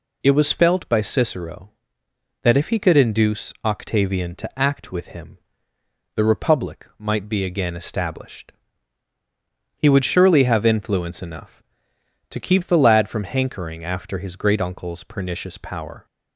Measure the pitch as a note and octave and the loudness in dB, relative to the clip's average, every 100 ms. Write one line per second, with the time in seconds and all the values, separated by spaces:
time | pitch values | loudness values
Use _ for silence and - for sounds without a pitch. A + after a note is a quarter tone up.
0 | _ _ C#3 C#3 D3+ - E3+ F3+ - A2 | _ _ 2 4 2 2 2 2 0 -2
1 | G#2+ - A#2+ F#2 E2 D#2+ G2+ _ _ _ | 0 -2 -2 -4 -8 -10 -18 _ _ _
2 | _ _ _ _ A#2+ A#2+ - A3+ F#3 D3+ | _ _ _ _ 2 2 0 0 4 4
3 | A#2+ G#2+ G#2+ G#2+ - - A2 G#2 - A2 | 4 2 2 0 -10 -6 -4 -4 -2 0
4 | G2 F#2 F2 F2 - - C#3 C#3+ - F2+ | 0 -2 -4 -6 -10 -2 -2 -2 -8 -8
5 | - - - F2+ _ _ _ _ _ _ | -8 -14 -16 -20 _ _ _ _ _ _
6 | _ - A2 G#2+ - D3+ F2 - - _ | _ 0 0 2 2 0 0 -10 -20 _
7 | G#2 G#2+ G#2 G#2 F#2+ F2+ F2 E2+ - F#2+ | -4 -4 -2 -4 -2 -2 -4 -6 -6 -4
8 | F2 - - - - _ _ _ _ _ | -4 -6 -16 -18 -20 _ _ _ _ _
9 | _ _ _ _ _ _ _ _ D3 C#3 | _ _ _ _ _ _ _ _ 4 4
10 | - F3 F#3 D#3+ B2 A2+ A2+ A2 - F#2+ | 4 4 6 6 4 4 2 0 0 -2
11 | F2 F2 F2 D#2 - _ _ _ _ _ | -2 -8 -10 -10 -14 _ _ _ _ _
12 | _ _ _ - - F#3 - E3+ B2+ A2 | _ _ _ -12 0 0 2 4 6 4
13 | G#2+ A2 G2+ B2+ C3 - E2+ E2 E2 F#2 | 2 -4 -4 -4 -4 -4 -8 -6 -6 -6
14 | - F#2 F#2 F2 G#2 G#2 F2+ F#2 F2+ E2+ | -4 -6 -6 -2 0 2 -2 -4 -10 -10
15 | - - F2+ F2 F#2 - - F2 D#2 A2+ | -10 -8 -6 -6 -8 -12 -10 -8 -8 -14
16 | _ _ _ | _ _ _